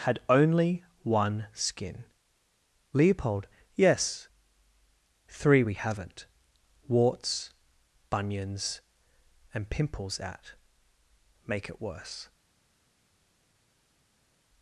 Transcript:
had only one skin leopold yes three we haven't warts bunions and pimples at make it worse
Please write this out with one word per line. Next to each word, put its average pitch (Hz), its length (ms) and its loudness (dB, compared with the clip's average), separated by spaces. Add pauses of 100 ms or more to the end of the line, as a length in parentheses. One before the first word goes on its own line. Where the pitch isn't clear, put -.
had 120 180 0 (100)
only 165 540 4 (200)
one 107 500 0
skin - 520 -8 (880)
leopold 131 540 2 (260)
yes - 540 2 (1000)
three 143 340 4
we 107 140 0
haven't 107 520 -8 (600)
warts - 680 0 (560)
bunions 101 720 -6 (720)
and 104 160 -8
pimples - 520 -6
at - 320 -14 (960)
make 104 200 -6
it - 120 -16
worse - 480 -12 (2250)